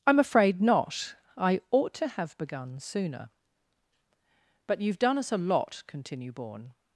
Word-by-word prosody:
"I'm 280 Hz, +1 st, +8 dB
afraid 205 Hz, -8 st, +5 dB
not. 235 Hz, +2 st, +2 dB, 0.2 s
I 185 Hz, 0 st, +2 dB
ought 255 Hz, +3 st, +3 dB
to 320 Hz, -, -2 dB
have 175 Hz, -, -7 dB
begun 135 Hz, -4 st, -9 dB
sooner." 140 Hz, -, -6 dB, 1.4 s
"But 205 Hz, 0 st, -1 dB
you've 205 Hz, -3 st, -2 dB
done 250 Hz, +3 st, +3 dB
us 270 Hz, -4 st, -4 dB
a 215 Hz, -, +1 dB
lot," 180 Hz, 0 st, -1 dB
continue 135 Hz, -4 st, -11 dB
Bourne. 120 Hz, -1 st, -13 dB
185 Hz, 145 wpm, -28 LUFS, 135-220 Hz, 1.4 s, I'm